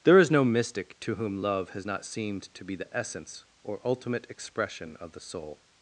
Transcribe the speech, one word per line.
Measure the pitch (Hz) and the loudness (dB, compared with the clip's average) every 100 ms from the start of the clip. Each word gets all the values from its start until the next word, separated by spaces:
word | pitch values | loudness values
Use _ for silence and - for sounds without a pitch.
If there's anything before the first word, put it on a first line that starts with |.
There | - 190 | 10 8
is | 156 | 8
no | 147 | 6
mystic | 131 113 113 104 - - | 6 4 0 -4 -8 -8
to | - | -6
whom | 101 110 98 | -4 -4 -2
love | 101 98 90 | -2 -2 -4
has | 101 | -8
not | 98 98 - | -6 -8 -8
seemed | - 107 98 - | -8 -6 -8 -10
to | - | -16
be | 92 92 | -10 -10
the | 85 120 | -8 -8
essence | 110 92 78 - _ _ | -8 -12 -14 -20 _ _
or | - 101 | -10 -6
ultimate | 123 127 120 120 - | -4 -4 -4 -6 -6
expression | 113 - - 101 - 82 78 | -16 -10 -4 -6 -6 -14 -14
of | 85 | -16
the | 80 | -16
soul. | - 92 76 73 _ _ | -12 -12 -12 -16 _ _